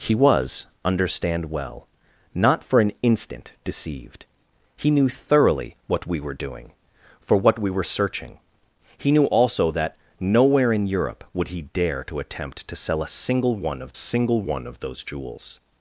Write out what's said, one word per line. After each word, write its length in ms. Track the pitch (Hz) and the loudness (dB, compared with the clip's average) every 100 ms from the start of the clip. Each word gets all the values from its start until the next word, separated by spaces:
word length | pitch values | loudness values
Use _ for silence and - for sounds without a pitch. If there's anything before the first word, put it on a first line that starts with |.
"He 120 | - | 0
was, 500 | 110 139 87 65 - - _ | 4 4 4 0 -6 -8 _
understand 680 | 92 92 92 - 87 85 78 | -2 0 -2 -2 -2 -2 -4
well, 360 | 76 65 58 _ _ _ _ _ | -6 -6 -12 _ _ _ _ _
not 300 | 90 110 160 | 0 2 2
for 160 | - 127 | 2 4
an 120 | 107 - | 4 2
instant 500 | 120 110 - 60 - _ | 2 2 0 -8 -14 _
deceived. 640 | - - 82 69 58 - - _ _ _ _ | -8 -6 -6 -8 -12 -20 -20 _ _ _ _
He 140 | _ 151 | _ 2
knew 180 | 147 135 | 4 2
thoroughly 680 | - - 151 113 71 57 - | -2 2 6 6 2 -4 -14
what 220 | - 85 - | -2 -2 -2
we 120 | 82 | -4
were 140 | 71 | -4
doing, 380 | 67 69 58 55 _ _ _ _ _ | -8 -10 -10 -18 _ _ _ _ _
for 180 | - 101 | 2 4
what 220 | 107 - | 6 4
we 100 | 101 | -2
were 140 | 95 | 0
searching. 560 | 87 - 101 - 60 52 _ _ _ _ _ _ | -2 -2 -2 -4 -12 -18 _ _ _ _ _ _
He 140 | 139 | 2
knew 140 | 151 | 4
also 440 | 143 107 120 - 82 | 4 4 2 2 0
that 300 | 78 78 _ _ _ | 0 -4 _ _ _
nowhere 540 | 95 113 135 139 123 | 2 4 6 4 2
in 140 | 110 101 | 0 0
Europe 360 | 95 67 - - | -2 -2 -6 -8
would 140 | 90 87 | -6 -4
he 200 | 85 73 | -6 -6
dare 340 | - 87 67 | -2 -2 -2
to 120 | - 78 | -6 -8
attempt 500 | - - 71 - - | -8 -10 -10 -12 -10
to 80 | |
sell 280 | - - 80 | -4 -2 -2
a 100 | 76 | -2
single 420 | - - 127 123 107 | 0 0 0 0 -2
one 220 | 82 67 | -4 -6
of 140 | 65 - | -8 -6
single 440 | - 120 120 117 | -2 0 0 0
one 240 | 92 71 | -2 -6
of 140 | 62 65 | -6 -10
those 240 | 67 64 | -10 -10
jewels. 560 | - 71 64 60 - - _ _ | -10 -10 -10 -12 -14 -16 _ _